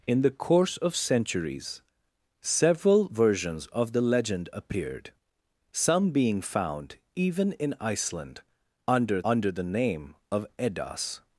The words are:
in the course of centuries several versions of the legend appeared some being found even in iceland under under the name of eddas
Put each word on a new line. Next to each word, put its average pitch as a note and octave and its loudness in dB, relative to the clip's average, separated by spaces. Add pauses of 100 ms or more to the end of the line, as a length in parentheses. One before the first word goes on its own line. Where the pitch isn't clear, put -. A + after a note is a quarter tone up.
in B2 2
the C#3 6
course F3+ 2
of E3+ -2
centuries E2+ -2 (600)
several F3 4
versions F2+ 2
of A2+ -2
the A#2+ 0
legend A2 0
appeared D2+ -8 (600)
some F3+ 2
being B2 2
found D2+ -4 (200)
even F#3 0
in D3 -4
iceland E2+ -6 (480)
under A#2 2
under G#2+ 2
the F2+ -4
name F2+ -4 (160)
of G#2 -2 (120)
eddas E2+ -6 (180)